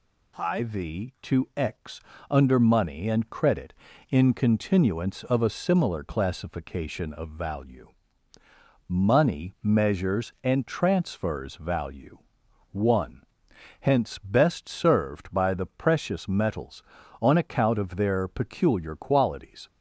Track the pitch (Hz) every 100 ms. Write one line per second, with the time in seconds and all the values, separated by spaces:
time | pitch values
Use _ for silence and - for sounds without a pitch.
0 | _ _ _ - 85 185 117 104 82 82
1 | 123 _ - 131 131 - 117 - - -
2 | - - - 143 135 131 117 113 87 71
3 | 104 110 113 - 151 87 67 - - -
4 | _ 131 131 117 120 110 - 190 135 82
5 | 95 - - 120 113 - - 180 127 80
6 | 71 - 95 - 87 85 - 90 78 -
7 | 80 76 80 78 82 73 65 64 55 _
8 | _ _ _ _ _ _ _ _ - 90
9 | 98 131 147 73 90 _ 107 107 107 95
10 | 95 101 - _ 127 135 - - 180 196
11 | - - 92 71 69 - 80 85 69 67
12 | - 82 _ _ _ _ _ 98 110 113
13 | 65 62 _ _ _ - - - - 131
14 | 110 - 95 117 165 - - - 170 120
15 | 69 - - 95 92 92 92 - 160 160
16 | - 101 - 98 107 90 60 - _ -
17 | - - 117 165 - - 113 107 95 87
18 | 104 95 95 - 117 - 175 104 78 78
19 | - 139 117 69 - - - _